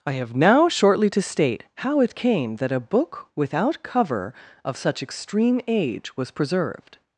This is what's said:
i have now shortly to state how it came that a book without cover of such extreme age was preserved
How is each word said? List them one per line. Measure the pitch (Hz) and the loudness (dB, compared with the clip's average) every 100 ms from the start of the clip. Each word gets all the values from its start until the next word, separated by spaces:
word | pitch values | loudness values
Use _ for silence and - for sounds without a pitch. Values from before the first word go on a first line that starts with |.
i | - | -6
have | 135 117 | -6 -4
now | 120 175 254 339 | 4 6 8 4
shortly | - 196 202 208 | 4 4 4 2
to | 202 | 0
state | - - 139 113 - | -4 0 0 -2 -10
how | - 254 294 | -8 -2 0
it | 240 | 0
came | - 247 202 120 | 0 0 0 -2
that | 110 131 | -4 -4
a | 131 | -4
book | 117 220 339 - - | 0 0 0 -8 -12
without | - 143 151 233 - | -6 -2 0 -2 -4
cover | - 254 190 113 92 - - - | -4 -2 0 -2 -4 -12 -20 -10
of | - 131 | -8 -2
such | 160 139 | -4 -2
extreme | 131 - - 208 233 247 - | -10 -12 -4 0 2 0 -2
age | 226 143 104 - | -2 -2 -4 -10
was | - 127 | -8 -8
preserved | - 139 185 139 - _ - _ | -4 -2 0 -2 -6 _ -20 _